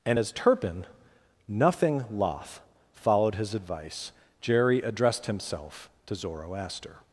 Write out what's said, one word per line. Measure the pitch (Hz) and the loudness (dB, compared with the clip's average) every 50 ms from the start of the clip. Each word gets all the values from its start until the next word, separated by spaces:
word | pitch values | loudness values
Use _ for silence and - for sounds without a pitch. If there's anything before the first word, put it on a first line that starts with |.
| _ | _
And | 117 120 | 2 2
as | 117 110 - | 2 2 0
Turpin, | - - - 240 254 254 - 92 82 92 85 - - - _ _ _ _ _ _ _ _ _ | -4 2 4 4 4 4 0 -6 -6 -8 -12 -14 -18 -20 _ _ _ _ _ _ _ _ _
nothing | - 104 107 135 175 175 - 180 160 147 139 123 107 | -6 0 4 4 4 4 4 2 2 2 0 -4 -6
loth, | 107 101 98 90 76 71 - - - - - _ _ _ _ _ _ | 0 0 0 0 0 -4 -10 -16 -18 -20 -20 _ _ _ _ _ _
followed | - - 113 107 104 107 110 98 | -2 2 4 4 6 4 2 0
his | 101 110 101 107 | -2 -6 -4 -4
advice, | 107 92 87 87 78 78 82 - - - - _ _ _ _ _ _ | -8 -6 -6 -10 -8 -8 -12 -12 -12 -14 -14 _ _ _ _ _ _
Jerry | - 117 117 117 123 123 127 127 | -2 2 4 4 6 4 4 2
addressed | - 117 110 104 123 120 113 - - | 0 -4 0 2 2 2 2 2 -4
himself | - 107 95 - - - 78 73 78 - - - - _ _ _ | -4 -4 -4 -4 -6 -8 -8 -8 -14 -16 -18 -20 -20 _ _ _
to | - 107 | -8 -8
Zoroaster. | 87 - 90 80 78 78 85 92 98 95 92 - - - 82 80 - _ _ | -6 -6 -8 -8 -8 -10 -8 -8 -8 -8 -8 -10 -12 -14 -16 -18 -18 _ _